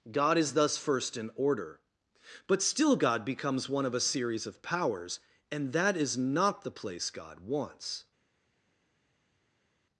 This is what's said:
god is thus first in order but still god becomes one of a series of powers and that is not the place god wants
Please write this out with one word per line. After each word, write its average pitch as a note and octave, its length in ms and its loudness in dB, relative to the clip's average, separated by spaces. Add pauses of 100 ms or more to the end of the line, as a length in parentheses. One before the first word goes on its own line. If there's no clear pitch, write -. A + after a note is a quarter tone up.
god C#3+ 280 4
is D3 160 2
thus D3 240 4
first - 380 0
in A2 200 -6
order A#2 440 -2 (680)
but F#3+ 160 4
still C#4+ 320 4
god B2 280 2
becomes C3 460 -2
one C#3 160 0
of B2 80 -2
a B2 60 0
series A#2+ 480 -2
of G2+ 140 -12
powers A#2 580 -4 (320)
and C#3+ 220 -4
that F#3 220 2
is C3 220 -2
not D#3 460 0
the B2+ 80 -6
place F#2 380 -8
god D#2+ 320 -14
wants A#2 640 -6 (1900)